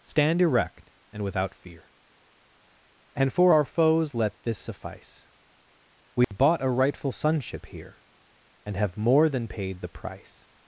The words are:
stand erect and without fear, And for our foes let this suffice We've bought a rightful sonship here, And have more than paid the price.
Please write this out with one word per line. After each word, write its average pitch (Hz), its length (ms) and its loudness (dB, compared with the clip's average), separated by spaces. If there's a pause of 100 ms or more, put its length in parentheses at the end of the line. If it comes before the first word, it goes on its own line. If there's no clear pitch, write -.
stand 156 380 0
erect 123 520 0 (180)
and 104 120 -6
without 95 320 -2
fear, - 360 -18 (1200)
And 135 180 0
for 180 200 4
our 151 140 4
foes 160 480 0
let 113 300 -2
this 113 160 -4
suffice - 680 -14 (880)
We've - 220 2
bought 156 240 2
a 135 80 0
rightful 131 440 0
sonship - 540 -2
here, - 320 -14 (680)
And 104 100 -6
have 101 220 -2
more 131 320 4
than 127 180 -4
paid 95 340 -6
the 92 60 -8
price. - 640 -14 (180)